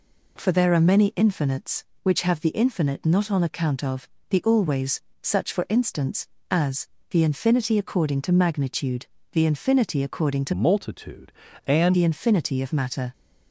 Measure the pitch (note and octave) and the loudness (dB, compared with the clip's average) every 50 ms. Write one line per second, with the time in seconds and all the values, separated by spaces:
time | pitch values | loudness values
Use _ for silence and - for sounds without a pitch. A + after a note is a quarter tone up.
0 | _ _ _ _ _ _ _ - - G3 D#3+ F3+ F3+ F3+ F3 E3 E3 F3 G3 G#3 | _ _ _ _ _ _ _ -4 -4 -2 0 2 2 2 4 4 4 4 6 4
1 | G#3 G3 _ - A3 G#3+ F#3 - D3+ C3+ C3+ D#3 _ - - - - _ _ _ | 4 2 _ 0 0 0 0 0 -2 -2 -2 -4 _ -6 -8 -8 -8 _ _ _
2 | _ F#3+ F3 - - F3+ F3 D#3 - D#3+ - - A#3 B3+ - - D#3 C#3 C#3 - | _ -2 0 0 0 -2 -2 0 0 -2 0 0 0 0 0 0 -2 0 -2 -2
3 | - D#3+ E3 G3 G#3 - G3+ F#3 F3 D#3+ - - E3 D#3 C#3 - - C3+ C3 C3 | 0 2 2 2 0 0 0 0 0 -2 -2 -2 -2 -2 -2 -2 -4 -4 -4 -6
4 | - _ - - _ _ - F3+ - A3+ A3+ A3+ F#3+ D#3+ C#3+ C3+ C3 C3+ - - | -8 _ -20 -20 _ _ -2 0 2 2 2 2 2 0 0 -2 -2 -4 -4 -8
5 | _ _ - _ - - - - - - - - - - G#3 A#3+ A#3+ - - D#3+ | _ _ -20 _ -4 -2 -2 -2 -2 -2 -6 -6 -4 0 0 0 0 -2 -2 -2
6 | C#3 - - - - _ _ - _ _ - F3 D3+ C3+ C3+ - - _ _ - | -4 -2 -4 -6 -8 _ _ -20 _ _ -2 0 0 -2 -4 -6 -10 _ _ -20
7 | _ _ - E3+ D#3+ D#3 C#3+ - - A3+ A#3 B3+ G#3+ - A3 G#3 G3 - - F3+ | _ _ 0 2 2 2 0 0 0 2 2 2 2 0 0 -2 -2 -2 -2 -2
8 | D#3+ C#3+ C#3+ C#3 - - F3+ F3+ F3+ E3+ D#3 D3 C#3 B2+ - - C#3+ B2+ B2 B2 | 0 0 -2 -2 0 2 2 4 2 2 0 -2 -4 -4 -4 -4 -4 -4 -4 -4
9 | - _ _ - - _ _ E3 D#3+ D#3+ D3+ - - C4 C4+ C4+ A#3 - - C#3 | -8 _ _ -20 -20 _ _ 0 2 2 0 0 0 2 2 2 2 0 -2 -4
10 | C3+ C#3+ - - D#3+ C#3+ C#3 C#3 C#3 - - F2+ A2 D#3 G3 G#3 - - - - | -4 -4 -2 -2 -2 0 0 -2 -2 -2 -2 0 2 2 2 0 -2 -8 -12 -10
11 | - - B1+ - C2 - _ - - - - - _ - C#3+ D#3+ E3+ F3+ F#3 F#3 | -12 -14 -14 -14 -18 -20 _ -20 -20 -20 -20 -12 _ 0 2 2 4 4 4 4
12 | F3 E3 D3+ - - A#3+ G#3+ F3+ - - C#3 B2+ C3 - - D3 C3 B2+ - C#3 | 2 2 0 0 0 2 2 2 0 -2 -4 -4 -2 -2 -2 -2 -2 -4 -4 -6
13 | B2+ B2 - _ _ _ _ _ _ _ | -6 -6 -8 _ _ _ _ _ _ _